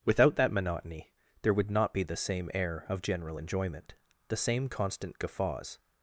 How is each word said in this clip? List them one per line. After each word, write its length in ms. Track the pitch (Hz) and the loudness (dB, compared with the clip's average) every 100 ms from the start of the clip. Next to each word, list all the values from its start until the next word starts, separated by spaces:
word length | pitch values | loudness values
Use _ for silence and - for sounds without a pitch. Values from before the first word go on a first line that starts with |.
Without 320 | - 110 139 | 2 6 6
that 160 | - 131 | 6 2
monotony 600 | 104 92 85 85 80 - _ _ _ | 2 0 -4 -6 -12 -14 _ _ _
there 100 | 107 | 2
would 160 | 101 101 | 4 2
not 240 | 104 107 | 2 2
be 100 | 98 | 0
the 120 | 85 | -2
same 340 | 85 - 92 87 | -2 -2 -2 -2
air 320 | 95 90 82 - | -2 -2 -4 -4
of 120 | 95 | -4
general 360 | - 87 80 | -2 -2 -4
enjoyment, 600 | 78 82 95 95 80 - - _ _ _ | -8 -2 -2 -2 -4 -14 -20 _ _ _
the 80 | 110 | -4
same 320 | - 120 131 | 0 0 -2
constant 500 | - 98 - 92 - | -2 -2 -2 -8 -6
guffaws. 600 | 85 - 92 65 - - _ _ | -6 -2 -2 -2 -8 -16 _ _